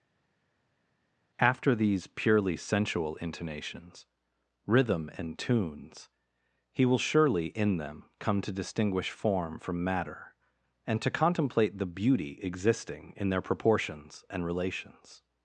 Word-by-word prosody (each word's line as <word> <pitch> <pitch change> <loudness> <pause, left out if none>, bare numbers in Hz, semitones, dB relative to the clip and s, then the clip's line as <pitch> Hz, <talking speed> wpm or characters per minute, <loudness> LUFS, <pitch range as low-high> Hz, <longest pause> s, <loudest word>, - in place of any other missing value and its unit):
After 125 +2 +5
these 105 -5 +1
purely 105 -6 +3
sensual 85 -6 -1
intonations, 85 +1 -9 0.6
rhythm 100 - +3
and 80 -4 -7
tunes, 100 - -2 0.6
he 130 - +3
will 125 -1 +4
surely 140 - +4
in 105 -3 0
them 75 0 -9
come 100 -1 0
to 105 - -6
distinguish 95 0 -1
form 90 -7 -2
from 85 -1 -5
matter, 90 -4 -4 0.5
and 110 0 0
to - - 0
contemplate 145 - +2
the 100 - -2
beauty 95 - 0
existing 95 +5 -2
in 100 - -2
their 95 -1 +1
proportions 80 -9 0
and 90 -2 -4
relations. 90 +2 -6
95 Hz, 115 wpm, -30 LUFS, 85-110 Hz, 0.6 s, After